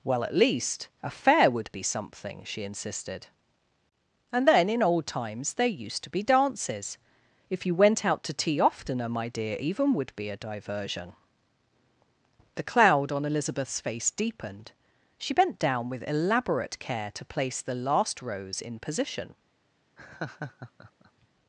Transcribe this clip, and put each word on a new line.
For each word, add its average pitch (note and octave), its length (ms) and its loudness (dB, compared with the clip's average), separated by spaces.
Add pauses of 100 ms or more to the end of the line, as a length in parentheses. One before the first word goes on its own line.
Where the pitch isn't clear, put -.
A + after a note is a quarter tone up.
"Well, B2+ 200 0
at A2+ 120 -4
least, F#3 520 0 (160)
a D3 80 -4
fair C4+ 400 6
would A#2 200 -4
be F#2+ 120 -10
something," G2 600 -8
she - 200 -8
insisted G2+ 640 -8 (1040)
"and B3+ 160 4
then G3 200 8
in A#3 140 2
old E3+ 240 4
times A#2 480 -6
there B3 140 2
used B2 360 -6
to - 60 -14
be G3 140 -2
dances. C4 720 0 (540)
If F#3 160 -4
you F3 80 2
went G#3 280 6
out F3+ 200 0
to D#3 100 -6
tea D3+ 260 -2
oftener, C3 480 0
my A#2 220 -4
dear A2 300 -4
even B3 340 0
would C#3 220 -2
be G#2+ 140 -6
a G2+ 80 -8
diversion." G2+ 760 -8 (1400)
The D3+ 80 -4
cloud D3 480 6
on C#3+ 140 -2
Elizabeth's D3 540 -2
face A#2 300 -4
deepened. G#2+ 640 -6 (480)
She - 160 -4
bent F4 240 4
down B2 280 2
with B2 220 -6
elaborate E3 680 0
care G#2+ 320 -4
to - 140 -12
place C3+ 360 -4
the B2+ 140 -4
last C#3 480 0
rose G2 360 -6
in A#2 200 -10
position. - 560 -4 (2250)